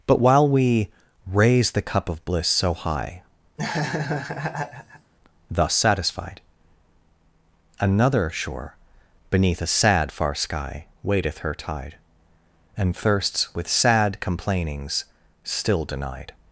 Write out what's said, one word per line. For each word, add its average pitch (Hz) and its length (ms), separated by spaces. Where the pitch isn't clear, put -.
But 135 120
while 135 280
we 123 420
raise 110 460
the 104 100
cup - 280
of 80 160
bliss 85 220
so - 260
high, 78 500
Thus 87 240
satisfied, 92 680
Another 101 520
shore - 460
beneath 95 320
a 90 60
sad, 87 440
far 73 240
sky 76 520
Waiteth 92 360
her 76 160
tide, 71 420
And 90 200
thirsts - 580
with 87 140
sad 110 520
complainings 82 840
still 85 420
denied. 69 480